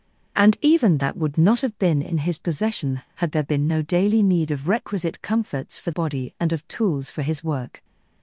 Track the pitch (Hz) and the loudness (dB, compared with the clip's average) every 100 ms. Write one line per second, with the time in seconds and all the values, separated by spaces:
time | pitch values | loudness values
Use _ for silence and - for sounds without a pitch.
0 | _ _ _ - 208 208 294 320 220 147 | _ _ _ 4 4 4 2 4 4 2
1 | 139 - 151 147 175 240 254 - 170 147 | 0 0 -2 2 2 2 -2 0 0 0
2 | 139 160 156 165 - - 220 - 139 131 | 0 -2 -2 -4 -4 -2 -4 -2 -4 -4
3 | _ - 165 151 147 143 147 160 151 175 | _ -4 -2 -2 0 0 0 0 0 0
4 | 202 220 196 180 156 143 143 220 - 202 | 2 2 4 2 0 -2 0 -2 -2 -4
5 | 165 - - 226 214 135 135 - - 156 | -4 -6 -4 -2 -2 -6 -6 -8 -6 -2
6 | 165 139 127 _ 165 160 _ - 214 143 | -2 -2 -6 _ -2 -2 _ -2 0 0
7 | 135 - 143 156 160 139 123 - _ _ | -4 -4 -4 -2 -2 -4 -6 -14 _ _
8 | _ _ | _ _